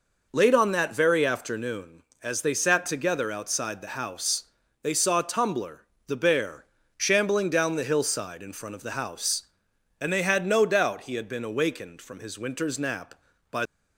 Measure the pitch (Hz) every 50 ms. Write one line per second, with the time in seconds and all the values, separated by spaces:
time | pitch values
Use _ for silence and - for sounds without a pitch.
0 | _ _ _ _ _ _ - 147 196 240 254 240 220 208 190 180 165 - 110 147
1 | 156 165 170 160 147 135 127 120 - - 117 110 117 123 113 101 90 85 82 82
2 | _ _ _ _ - 120 123 113 - 151 135 - - 180 180 175 180 - 160 135
3 | 143 180 180 143 120 107 104 104 107 - - - 120 110 107 95 98 101 - 131
4 | 127 104 90 90 - - - - - _ _ _ _ _ _ _ - 151 151 -
5 | - 185 175 175 170 - - 226 240 220 170 123 98 85 76 - _ _ _ _
6 | _ - 139 123 156 170 160 139 110 90 78 71 - _ _ _ _ _ _ -
7 | - - 196 202 208 196 202 202 196 180 147 165 165 160 165 156 127 131 151 151
8 | 135 - - 131 101 90 87 85 98 98 98 - - 104 104 98 104 113 104 135
9 | 127 95 85 - - - - - - _ _ _ _ _ _ _ _ _ _ _
10 | 135 165 185 190 175 190 196 196 180 190 214 226 214 175 190 202 175 117 98 95
11 | - - 123 117 113 101 127 120 117 110 107 131 156 165 - - 104 90 85 82
12 | - - 90 95 107 107 - 101 113 131 131 - 160 156 127 131 143 135 120 92
13 | 87 _ - _ _ _ _ _ _ _ - 120 117 - _ _ _ _ _